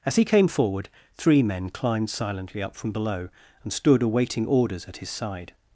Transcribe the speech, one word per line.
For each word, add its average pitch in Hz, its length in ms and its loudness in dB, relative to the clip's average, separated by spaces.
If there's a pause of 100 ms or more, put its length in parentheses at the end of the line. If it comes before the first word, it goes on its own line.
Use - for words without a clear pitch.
As 135 100 -2
he 220 100 4
came 202 220 6
forward, 98 420 0 (280)
three 147 260 4
men 95 260 -2
climbed 110 400 -2
silently 101 520 -6
up 95 140 -8
from 110 160 -6
below 101 380 -4 (340)
and 104 80 -8
stood 135 300 4
awaiting 120 460 0
orders 120 380 0
at 92 120 -14
his 92 120 -12
side. 92 440 -10 (220)